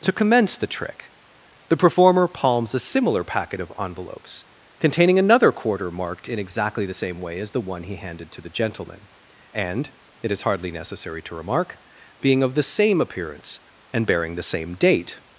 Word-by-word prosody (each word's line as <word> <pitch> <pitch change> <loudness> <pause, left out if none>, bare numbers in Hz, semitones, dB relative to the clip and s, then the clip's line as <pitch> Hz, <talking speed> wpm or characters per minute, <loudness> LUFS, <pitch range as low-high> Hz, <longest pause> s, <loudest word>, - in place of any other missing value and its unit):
To 190 - +2
commence 215 +1 +4
the - - -3
trick - - -9 0.6
the - - +4
performer 180 0 +6
palms 120 -8 0
a 130 - +1
similar 265 - +1
packet - - -4
of - - -9
envelopes - - -8 0.3
containing 175 +4 +5
another 225 +6 +7
quarter 100 -5 -4
marked 85 0 -7
in 115 -3 -4
exactly 105 +2 -3
the 95 - -7
same 90 -1 -5
way 85 -1 -8
as 105 -1 -7
the - - -2
one 95 -2 -7
he 100 +2 -10
handed 85 -4 -12
to - - -12
the 85 - -14
gentleman, 110 +4 -6 0.4
and, 110 +8 -4 0.3
it 115 - -4
is 100 0 -2
hardly 90 -2 -2
necessary 80 0 -6
to - - -12
remark, 80 - -3 0.4
being 135 -1 +4
of 130 0 0
the 150 - +3
same 210 +4 +3
appearance, - - -5 0.3
and 115 0 0
bearing 85 -4 0
the 90 - -5
same 85 +2 -1
date. - - +2
105 Hz, 180 wpm, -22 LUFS, -, 0.6 s, another